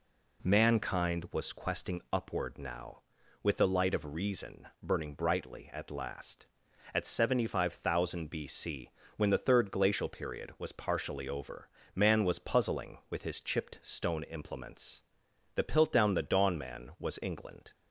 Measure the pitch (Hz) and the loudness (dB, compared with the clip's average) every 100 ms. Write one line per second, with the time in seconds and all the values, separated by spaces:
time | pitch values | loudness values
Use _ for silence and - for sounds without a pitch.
0 | _ _ _ _ 92 101 117 113 - 92 | _ _ _ _ 4 6 6 4 2 0
1 | 87 87 90 80 - - - 87 - 87 | 0 -2 -2 -4 -4 -6 -4 -4 -4 -6
2 | _ 95 - 85 65 - 69 60 57 52 | _ -4 -2 -6 -6 -8 -10 -10 -12 -16
3 | _ _ _ _ 104 - 98 92 92 87 | _ _ _ _ 0 2 2 4 2 0
4 | 76 78 101 95 57 50 - _ 80 90 | -2 -4 -2 -4 -8 -12 -20 _ -2 -2
5 | 76 73 82 90 65 60 - 76 - 71 | -2 0 2 2 -2 -14 -10 -10 -6 -6
6 | 64 50 - - - _ _ _ - 92 | -6 -8 -14 -16 -20 _ _ _ -4 -4
7 | - - 117 127 113 98 87 - - 85 | -2 0 2 2 2 2 0 0 0 2
8 | 90 87 78 78 73 - 85 71 60 _ | 2 -2 -4 -6 -6 -4 -4 -6 -10 _
9 | - - 104 98 - 123 101 98 98 101 | -20 0 4 4 6 4 4 2 2 2
10 | 82 - 69 58 53 - 87 - - 87 | -4 -4 -8 -6 -12 -8 -8 -4 -2 0
11 | - 71 67 71 67 50 - _ - - | -2 -6 -4 -6 -6 -12 -14 _ -10 2
12 | 104 110 92 85 - 127 113 73 53 52 | 4 6 4 2 2 2 2 -2 -4 -14
13 | _ 80 82 - - 117 - - - - | _ -6 -4 -6 -2 -2 -4 -14 -8 -2
14 | 90 82 73 80 - 67 57 53 - - | -2 -2 -4 -10 -8 -8 -10 -10 -12 -12
15 | _ _ _ _ _ - - 151 156 120 | _ _ _ _ _ -4 2 4 4 6
16 | 107 90 76 95 98 85 64 58 62 85 | 4 2 2 4 4 2 -6 -10 -12 -6
17 | 80 - 98 82 52 50 - _ _ | -6 -4 -6 -6 -10 -16 -20 _ _